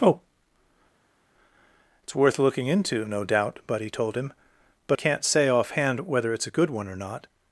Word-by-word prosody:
"Oh! - - +5 1.8
It's - - -11
worth 140 +1 +4
looking 135 -1 +2
into, 155 - +1
no 105 -1 -4
doubt," 105 +1 0
Buddy 110 0 -4
told 110 +2 -3
him. 135 +3 -5 0.6
"But - - +3
can't - - +1
say 150 -3 +5
offhand 130 +4 +1
whether 125 -6 0
it's 115 - -3
a - - -9
good 165 +1 +2
one 105 -6 -6
or 95 - -11
not.... 95 0 -10
125 Hz, 170 wpm, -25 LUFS, 110-140 Hz, 1.8 s, Oh